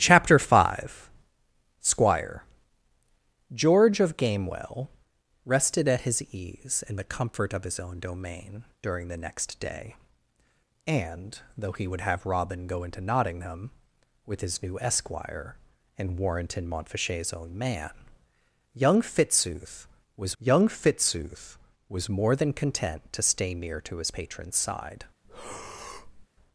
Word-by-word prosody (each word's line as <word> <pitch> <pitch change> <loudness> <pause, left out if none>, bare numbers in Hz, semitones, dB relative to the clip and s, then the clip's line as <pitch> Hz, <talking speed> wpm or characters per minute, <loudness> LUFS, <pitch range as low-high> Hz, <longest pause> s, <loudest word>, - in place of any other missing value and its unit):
CHAPTER - - +10
five - - +3 0.7
Squire - - +3 1.1
George 195 - +6
of 180 -6 +2
Gamewell 100 -7 -3 0.6
rested 150 +4 +3
at 125 -1 +3
his 120 -3 0
ease 95 +8 -4
in 105 - -7
the 100 - -6
comfort 110 -2 -4
of 100 -1 -6
his 90 -2 -4
own 90 +1 -11
domain 90 +4 -11 0.2
during 90 0 -5
the 85 - -9
next 85 -2 -6
day; - - -9 0.9
and, 90 +6 -4 0.2
though 100 -4 -7
he 105 - -6
would 90 -1 -6
have 95 -2 -2
Robin 90 -1 -3
go 90 -1 -6
into 85 +1 -11
Nottingham, 95 -3 -3 0.6
with 100 -2 -8
his 90 -2 -4
new 95 0 -7
esquire - - -3 0.4
and 95 -3 -5
Warrenton 85 -2 -4
Montfichet's 85 +1 -4
own 85 +1 -12
man 125 +3 -5 0.8
young - - +5
Fitzooth - - +1 0.3
was 95 -1 -4
young 185 +12 +5
Fitzooth 155 -8 0 0.3
was 90 +3 -5
more 110 +4 +2
than 145 0 0
content 135 - -4
to - - -5
stay 90 -2 +3
near 85 -1 -8
to - - -11
his - - -2
patron's - - -6
side. - - -2
95 Hz, 125 wpm, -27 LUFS, 90-120 Hz, 1.1 s, CHAPTER